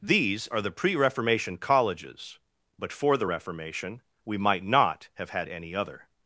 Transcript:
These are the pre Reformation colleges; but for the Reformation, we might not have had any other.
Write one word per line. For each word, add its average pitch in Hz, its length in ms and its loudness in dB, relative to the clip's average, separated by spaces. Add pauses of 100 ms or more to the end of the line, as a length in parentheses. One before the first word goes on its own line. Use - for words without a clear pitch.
These 110 460 2
are 110 140 -2
the 101 100 -2
pre 190 240 -2
Reformation 117 640 2
colleges; 95 800 0 (400)
but - 120 -6
for 143 260 2
the 110 100 0
Reformation, 87 760 -6 (220)
we 107 140 -4
might 98 260 2
not 107 520 2
have 90 160 -10
had 87 180 -4
any 85 260 -12
other. 92 340 -6 (200)